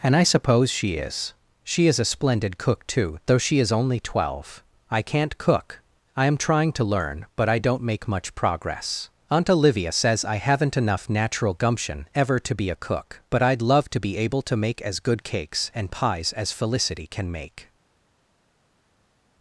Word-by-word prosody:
"And 135 0 +5
I 175 - +7
suppose 130 -7 +5
she 105 -5 -1
is. 80 - -4 0.3
She 170 -1 +3
is 150 -6 +4
a 120 - +1
splendid 110 -6 0
cook, - - -1
too, 80 +1 -2
though 125 - +6
she 140 +4 +2
is 120 -4 +3
only 120 +2 +1
twelve. - - -4 0.3
I 110 -1 +1
can't 150 +5 -1
cook. - - 0 0.3
I 135 - +3
am 145 +1 +3
trying 155 +1 +2
to 125 - 0
learn, 85 -8 -3
but 110 - +1
I 110 +1 +3
don't 125 +2 0
make 110 -3 -4
much 95 -5 -4
progress. - - -3 0.2
Aunt 160 +5 +2
Olivia 145 - +4
says 115 -4 +3
I 110 - -2
haven't 140 +6 +1
enough 110 -3 0
natural 110 -1 0
gumption 90 -8 -2
ever 140 -2 +2
to - - -4
be 100 -4 -3
a - - -5
cook; - - -7
but 125 0 +2
I'd 125 -1 +3
love 135 +5 +4
to - - -1
be 100 -1 -4
able 115 +5 -1
to 130 - -2
make 110 +2 -2
as 100 -4 -4
good 115 +2 -1
cakes - - -3
and 100 -6 -6
pies 95 -6 -1
as 105 -2 -3
Felicity 110 -9 -1
can 90 +2 -7
make. 80 -5 -12
115 Hz, 185 wpm, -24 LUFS, 100-135 Hz, 0.3 s, I